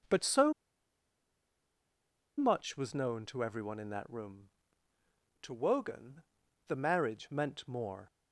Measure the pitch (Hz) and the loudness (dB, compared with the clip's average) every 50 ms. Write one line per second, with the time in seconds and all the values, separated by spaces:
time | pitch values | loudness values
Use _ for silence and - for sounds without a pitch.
0 | _ _ 202 190 - - - 269 277 302 311 _ _ _ _ _ _ _ _ _ | _ _ 4 4 4 4 6 6 6 6 4 _ _ _ _ _ _ _ _ _
1 | _ _ _ _ _ _ _ _ _ _ _ _ _ _ _ _ _ _ _ _ | _ _ _ _ _ _ _ _ _ _ _ _ _ _ _ _ _ _ _ _
2 | _ _ _ _ _ _ _ 294 285 247 196 - - - - - 131 113 - 143 | _ _ _ _ _ _ _ 2 4 4 4 4 0 -8 -6 -6 -6 -4 -2 -2
3 | 135 127 117 113 110 - - 127 117 110 101 113 104 104 107 107 107 104 104 101 | -2 0 -2 -4 -6 -8 -4 -2 -4 -2 -2 -4 -4 -4 -6 -6 -6 -6 -6 -6
4 | - - 117 117 107 101 98 98 98 98 _ _ _ _ _ _ _ _ _ _ | -6 -6 -8 -10 -8 -10 -12 -16 -20 -20 _ _ _ _ _ _ _ _ _ _
5 | _ _ _ _ _ _ _ _ - - 135 113 131 180 247 277 226 - - 113 | _ _ _ _ _ _ _ _ -12 -12 -6 0 2 2 2 2 0 -4 -10 -10
6 | 113 123 135 165 - _ _ _ _ _ _ _ _ - 160 131 135 156 180 180 | -14 -18 -18 -20 -20 _ _ _ _ _ _ _ _ -4 -4 0 2 2 4 4
7 | 151 113 110 107 - - 143 143 147 143 139 - - - 123 123 113 101 95 98 | 2 0 -2 -6 -10 -6 -2 -2 -2 -2 -4 -10 -10 -6 -4 -4 -4 -4 -6 -8
8 | 98 - _ _ _ _ | -12 -18 _ _ _ _